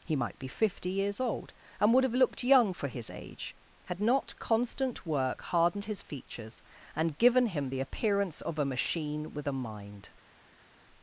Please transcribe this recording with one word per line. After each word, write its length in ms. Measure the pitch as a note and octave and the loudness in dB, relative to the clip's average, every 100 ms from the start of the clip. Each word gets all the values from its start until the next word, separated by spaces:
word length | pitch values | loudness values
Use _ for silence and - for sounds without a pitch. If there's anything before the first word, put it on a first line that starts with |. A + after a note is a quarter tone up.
He 120 | - | -2
might 240 | D3 A#2 - | -2 -2 -6
be 80 | C3 | -10
fifty 420 | - G#3+ - F3+ | 0 0 0 -4
years 300 | F#3+ G3 G3+ | 0 0 0
old, 340 | B3+ - - - - - | -2 -2 -6 -18 -20 0
and 140 | G#3+ | 4
would 100 | B3 | 4
have 120 | B3 | 4
looked 280 | A#3+ C4 - | 2 2 2
young 300 | B3 C4+ G#3+ | 4 6 6
for 140 | F3 C3+ | -2 -4
his 240 | B2 A2 | -4 -4
age, 440 | - A2 G2+ - - - - | -6 -10 -10 -12 -14 -20 -20
had 160 | - F3 | -8 0
not 340 | G#3+ C4 - - | 2 2 0 -12
constant 680 | - A3+ B3 - C4 - | 0 2 4 2 -2 -2
work 360 | E3 D3 C3 - | -2 0 0 -2
hardened 440 | - F3 E3+ G3+ | -2 2 2 2
his 160 | G3+ G#3 | -4 -4
features, 640 | - C#3 - - A2 - - - - | -4 -10 -8 -10 -6 -6 -8 -20 -10
and 240 | - E3 D3 | -2 -2 4
given 260 | A#3 B3 | 6 6
him 240 | A#3+ D#3 C3+ | 2 -2 -2
the 140 | C3+ | -4
appearance 600 | C3 - A3 G3+ G3 - | -4 -2 0 0 0 -2
of 200 | - D#3 | -2 -2
a 100 | C#3 | -2
machine 600 | B2+ - E3 D3+ D3+ D3+ | -2 -2 -2 -2 -4 -4
with 160 | D3 C#3+ | -4 -4
a 40 | |
mind. 580 | C3+ A#2+ G#2+ G2+ G2+ - - - - - - - - - - | -2 -4 -6 -8 -12 -14 -20 -20 -20 -20 -20 -20 -20 -20 -20